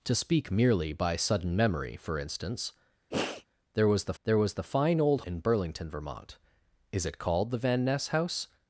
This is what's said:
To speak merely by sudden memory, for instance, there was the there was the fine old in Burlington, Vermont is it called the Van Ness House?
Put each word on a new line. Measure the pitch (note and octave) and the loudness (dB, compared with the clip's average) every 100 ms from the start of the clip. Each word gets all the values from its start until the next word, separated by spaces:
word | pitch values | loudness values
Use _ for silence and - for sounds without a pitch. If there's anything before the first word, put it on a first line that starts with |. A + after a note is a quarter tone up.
To | - | 0
speak | A#2+ - D#3+ - | 0 2 0 2
merely | G2 B2 G2 D#2 | 4 4 4 0
by | D#2 F2 | 0 0
sudden | E2+ - G#2 F2 | 0 0 0 0
memory, | F2+ A2+ D#2 B1 | 2 2 0 -4
for | A#1 - D#2 | -8 -6 -6
instance, | C#2+ - F2 A#2+ - _ _ _ _ - - - _ _ _ | -6 -8 -6 -6 -10 _ _ _ _ -4 -4 -8 _ _ _
there | - G#2+ | 2 4
was | G2+ | 4
the | - F#2 | 0 -6
there | - G#2+ | 2 2
was | G#2 | 2
the | - | -2
fine | - C#3 D3+ E3 | -2 0 2 4
old | D3 C#3 | 4 2
in | F2+ E2+ | -2 -4
Burlington, | A2 A#2 E2+ E2 D#2+ | 0 2 0 -6 -8
Vermont | D2+ D2+ B1+ - - _ _ _ _ _ | -8 -8 -10 -14 -20 _ _ _ _ _
is | F#2+ | -4
it | E2+ - | -4 -4
called | - E2+ A2+ | -2 0 0
the | B2 | -2
Van | B2 B2+ | 0 0
Ness | B2+ C#3 - | 0 -2 -2
House? | D#3+ F3 - - _ | -2 -2 -6 -10 _